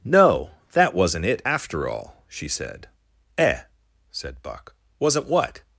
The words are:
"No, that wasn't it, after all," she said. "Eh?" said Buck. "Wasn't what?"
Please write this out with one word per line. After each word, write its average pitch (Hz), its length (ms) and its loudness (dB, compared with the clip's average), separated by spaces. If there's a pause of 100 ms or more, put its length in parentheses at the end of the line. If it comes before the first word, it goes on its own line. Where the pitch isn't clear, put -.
"No, 127 480 4 (220)
that 170 200 4
wasn't 85 320 0
it, 117 180 -2
after 127 440 -4
all," - 400 -10
she - 200 -12
said. - 400 -10 (500)
"Eh?" 147 240 2 (500)
said - 320 -12
Buck. - 320 -16 (240)
"Wasn't 147 280 0
what?" - 360 -2 (160)